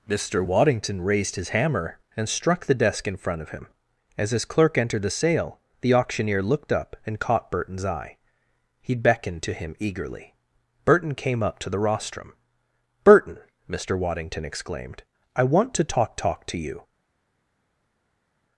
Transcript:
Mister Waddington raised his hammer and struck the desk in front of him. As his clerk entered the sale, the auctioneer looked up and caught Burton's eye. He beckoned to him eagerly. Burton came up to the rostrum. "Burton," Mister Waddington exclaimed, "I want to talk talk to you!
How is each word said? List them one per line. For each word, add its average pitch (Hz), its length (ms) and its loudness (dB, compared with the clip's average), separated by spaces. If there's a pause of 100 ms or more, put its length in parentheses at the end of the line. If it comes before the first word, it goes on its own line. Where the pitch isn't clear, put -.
Mister 101 360 -2
Waddington 101 600 0
raised 101 340 0
his 92 140 -8
hammer 110 500 -2 (160)
and 110 120 -4
struck - 380 -2
the 135 80 2
desk 110 320 0
in 98 120 -6
front 82 240 -4
of 76 80 -12
him. - 180 -14 (500)
As 110 140 -2
his 113 140 -2
clerk 160 320 4
entered 117 240 0
the 98 80 -2
sale, 147 500 -2 (220)
the 123 120 4
auctioneer 107 480 2
looked 120 300 0
up - 240 -2 (100)
and 110 140 -6
caught - 320 0
Burton's 92 340 -4
eye. 80 320 -6 (640)
He 127 140 -2
beckoned 113 480 2
to 95 100 -4
him 78 240 -8
eagerly. 90 560 -6 (500)
Burton 160 300 4
came 123 280 -2
up - 180 -2
to - 100 -8
the 95 100 -2
rostrum. - 540 -4 (680)
"Burton," - 360 8 (280)
Mister 92 300 -4
Waddington 82 480 -4
exclaimed, - 580 -10 (320)
"I 131 80 4
want 175 300 2
to 170 100 0
talk - 320 -2
talk - 300 -2
to - 120 -6
you! - 280 -8 (1700)